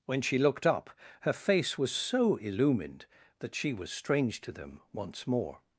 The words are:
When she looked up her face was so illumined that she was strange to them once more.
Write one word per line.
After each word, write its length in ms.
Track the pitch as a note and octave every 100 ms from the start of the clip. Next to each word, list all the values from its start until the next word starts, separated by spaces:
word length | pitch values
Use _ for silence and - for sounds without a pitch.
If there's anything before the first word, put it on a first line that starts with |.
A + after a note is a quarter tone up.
When 160 | - C3+
she 160 | A#2+ C3
looked 280 | C#3+ -
up 240 | E3 B2 - - - -
her 120 | D#3
face 460 | - - F#3+ - -
was 140 | C3
so 460 | - - B3+ A#3 D3+
illumined 680 | G#2 G2 C#3+ A#2+ D2 C2+ - _ _ _
that 160 | A#2 -
she 180 | D3+
was 180 | A2 F2
strange 500 | - - C#3+ B2 -
to 100 | -
them 280 | - C#2+ C#2 _
once 360 | F2+ F#2+ - -
more. 340 | B2 E2 C2+ _